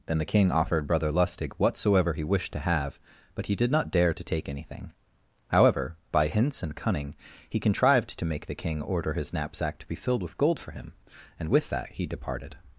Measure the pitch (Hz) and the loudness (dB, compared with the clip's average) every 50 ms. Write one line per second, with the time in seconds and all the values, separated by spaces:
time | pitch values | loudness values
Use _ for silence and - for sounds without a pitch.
0 | _ - 82 80 80 - - 104 98 90 - 82 82 - 87 80 76 67 85 78 | _ -2 0 0 0 2 4 4 4 6 4 2 2 2 0 0 2 2 0 2
1 | 78 78 73 85 90 - - - 80 71 - - 92 117 - - - 104 101 95 | 2 2 2 2 2 2 0 -4 -4 -8 -2 0 0 0 0 0 2 4 4 4
2 | 85 85 78 80 76 80 98 92 - - - 85 73 90 85 76 71 71 - _ | 4 2 0 -2 0 0 0 0 0 -4 -6 -4 0 0 0 0 0 -4 -8 _
3 | _ _ - - _ _ _ - - - 104 90 117 123 139 156 - 78 - 87 | _ _ -20 -20 _ _ _ -8 -2 -2 0 0 2 2 2 0 0 2 2 4
4 | 87 85 80 - - - 85 80 - - 71 69 - - - - 78 82 - _ | 4 4 2 -2 -4 -2 -2 -2 -2 -4 -8 -8 -8 -10 -12 -12 -12 -14 -14 _
5 | _ _ _ _ _ _ _ _ _ _ - 92 113 131 98 71 65 69 82 _ | _ _ _ _ _ _ _ _ _ _ 4 6 6 6 4 2 -4 -4 -8 _
6 | _ _ - 78 78 78 - 107 120 147 - - - 78 73 - - 117 95 73 | _ _ 2 2 2 2 2 0 0 2 0 -2 -4 -4 -8 -4 -2 -2 0 0
7 | 71 71 71 _ - - - - - _ - 107 - 110 98 - - 131 139 123 | -2 -6 -10 _ -20 -20 -20 -20 -14 _ -4 0 2 2 2 4 4 4 4 4
8 | 107 - - - 87 82 78 73 - - - - - 85 78 78 - - 95 85 | 2 0 -6 -4 -2 -2 -2 -2 -4 -6 -8 -4 -4 -4 -2 -2 -2 -2 -2 -2
9 | - 85 71 78 73 - - 80 76 73 - - 82 78 - _ - - 82 - | 0 0 -2 -2 -2 -2 -2 -4 -4 -4 -4 -4 -4 -4 -4 _ -8 -8 -8 -6
10 | - 127 127 117 92 85 - - 139 165 165 - - - 71 69 - - - _ | -2 -2 -2 0 -2 -6 -2 0 0 0 0 -2 -6 -12 -12 -10 -12 -12 -16 _
11 | _ - - - - - _ - 85 78 107 151 - - - 64 53 - - - | _ -20 -20 -20 -20 -20 _ -6 -2 2 2 2 2 0 -4 -6 -6 -8 -6 -6
12 | 90 78 - - - 69 65 62 60 - - - - - - | -4 -4 -4 -6 -6 -6 -6 -6 -8 -12 -16 -18 -20 -20 -20